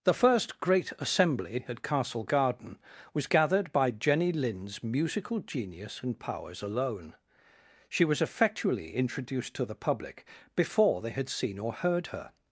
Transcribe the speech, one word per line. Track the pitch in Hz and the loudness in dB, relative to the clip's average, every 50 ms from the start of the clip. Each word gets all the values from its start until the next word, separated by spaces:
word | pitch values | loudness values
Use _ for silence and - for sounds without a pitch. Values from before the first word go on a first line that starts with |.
| _ | _
The | 185 165 | 2 4
first | - - 254 254 226 - - - _ | 6 6 6 6 4 2 -4 -8 _
great | - 175 185 190 - - - | 2 4 4 4 2 -2 -8
assembly | - 135 - - - 185 170 143 113 92 85 107 127 - | -6 -4 0 4 4 4 4 4 0 -2 -4 -4 -6 -4
at | - 120 - - | -4 -8 -8 -2
Castle | - 151 139 123 - - 120 107 | 0 0 0 0 0 -4 -6 -2
Garden | - 147 139 135 127 123 - - 95 - - _ - - - - - | 2 2 2 4 2 0 -2 -8 -14 -14 -14 _ -20 -20 -20 -20 -6
was | _ 151 131 | _ -4 0
gathered | - - 160 156 147 185 202 190 165 | 4 4 4 4 4 2 0 0 0
by | - 143 135 127 | 2 2 2 2
Jenny | 113 104 - 151 143 156 175 180 | 0 0 2 2 2 4 2 0
Lind's | 165 156 131 120 101 92 95 101 101 - - | 0 0 -2 -2 -2 -4 -8 -10 -10 -6 -4
musical | 113 113 139 165 156 - 214 185 - 233 220 | -2 0 0 0 0 -2 -4 -4 -2 -6 -6
genius | - - - 139 104 95 85 87 101 104 - - - | -4 -4 -6 -4 -4 -6 -8 -10 -10 -10 -10 -6 -4
and | 127 117 _ | -4 -4 _
powers | - - 107 80 82 80 90 - | -6 -6 -6 -6 -6 -10 -10 -8
alone. | 101 101 107 120 135 131 113 92 82 78 - _ _ _ _ _ _ _ - _ _ _ - _ _ _ | -6 -4 -2 -2 -2 -2 -4 -6 -10 -14 -18 _ _ _ _ _ _ _ -20 _ _ _ -20 _ _ _
She | - - 175 | 2 2 4
was | 151 151 - | 4 4 2
effectually | 160 - - - 233 208 214 - - 196 135 101 80 80 95 | 0 -2 2 2 2 2 2 -2 0 0 0 0 -4 -4 0
introduced | 120 131 120 - - 127 - 135 127 120 - _ | 0 0 0 -2 -6 -6 -4 -4 -4 -4 -4 _
to | - 131 | -4 -4
the | 104 107 | -4 -4
public | _ - 156 135 110 - 67 - - - - - - - _ _ | _ -2 -2 -2 -2 -4 -12 -12 -16 -20 -20 -20 -20 -20 _ _
before | - 165 - - - 214 185 104 90 | 0 0 2 4 4 4 4 4 0
they | 104 117 | -2 -4
had | - 135 131 - | -4 -4 -4 -4
seen | - - - 107 98 98 | -4 -4 -4 -4 -2 -4
or | 104 117 | -4 -6
heard | 113 - - 180 175 175 165 - | -4 0 0 0 0 0 -2 -4
her. | - 85 - - _ _ _ _ | -8 -8 -10 -12 _ _ _ _